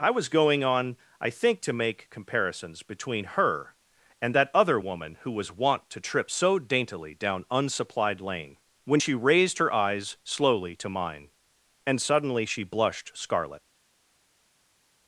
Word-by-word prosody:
I - - +5
was 235 - 0
going 150 -3 +5
on, 125 -1 +1 0.2
I - - 0
think, 235 -2 +1
to - - -2
make 115 -2 -3
comparisons 80 -3 -4
between 105 -2 -7
her - - +1 0.4
and 120 +1 -1
that 140 0 +5
other 210 - +5
woman 85 -5 -7
who 130 - -6
was 105 -5 -5
wont 135 +9 0
to - - -11
trip - - -2
so 185 +2 +3
daintily 120 - -2
down 95 -2 -3
Unsupplied 125 -6 -1
Lane, 85 -8 -8 0.3
when 150 +3 +4
she 150 -1 +2
raised 170 +10 +5
her 165 - +3
eyes 100 0 0
slowly 90 -2 +1
to 105 - -7
mine; 85 -6 -6 0.6
and 130 -3 +2
suddenly 140 -6 +2
she 110 0 -3
blushed 90 - -2
scarlet. - - -4
115 Hz, 150 wpm, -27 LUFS, 95-140 Hz, 0.6 s, I